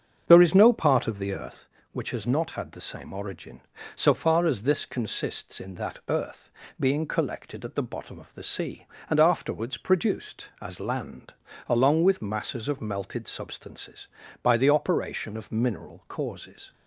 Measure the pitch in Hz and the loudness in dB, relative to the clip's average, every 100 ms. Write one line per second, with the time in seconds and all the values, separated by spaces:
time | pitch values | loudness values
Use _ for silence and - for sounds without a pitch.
0 | _ _ _ 170 175 190 226 226 151 131 | _ _ _ 10 10 8 6 6 4 4
1 | - 101 98 90 64 - - _ _ 127 | 2 -4 -4 -4 -8 -12 -20 _ _ -8
2 | - 117 117 143 160 - 82 90 - 85 | -6 -4 0 0 -2 -6 -8 -8 -8 -8
3 | 71 95 101 90 - 64 _ - - - | -8 -8 -8 -10 -14 -16 _ -18 -18 2
4 | 151 127 165 165 175 110 117 147 - - | 2 4 2 2 2 0 0 -2 -2 -4
5 | 110 - 131 - - - 95 92 104 - | -4 -2 -4 -6 -8 -10 -10 -6 -6 -6
6 | - 156 - - - - - - 131 143 | -4 -4 -4 -12 -20 -20 -20 -2 0 0
7 | 156 - 139 80 - 101 - - 123 76 | 0 0 -2 -6 -10 -10 -6 -6 -4 -8
8 | - - - - - - 160 - _ - | -10 -16 -14 -10 -6 -4 -6 -8 _ -20
9 | - 147 165 170 - 87 117 - - 185 | -2 4 4 4 -4 -6 -6 -8 0 2
10 | - - - - - _ 92 90 101 127 | 2 -2 -8 -16 -20 _ -12 -6 -4 -4
11 | 71 65 - _ _ - - 120 131 160 | -6 -14 -18 _ _ -18 -2 2 4 4
12 | 175 185 101 107 - 120 113 143 107 101 | 2 0 -4 -4 -4 -6 -4 -4 -4 -4
13 | 95 120 113 - - - - - - - | -4 -6 -6 -8 -8 -10 -12 -14 -14 -16
14 | - - - - 123 120 139 147 - 156 | -20 -20 -20 -2 2 4 4 2 2 0
15 | 87 - - 110 - 107 120 90 76 90 | 0 -6 -6 -8 -4 0 0 -2 -10 -16
16 | _ - 135 92 - - - _ | _ -6 -6 -6 -16 -16 -20 _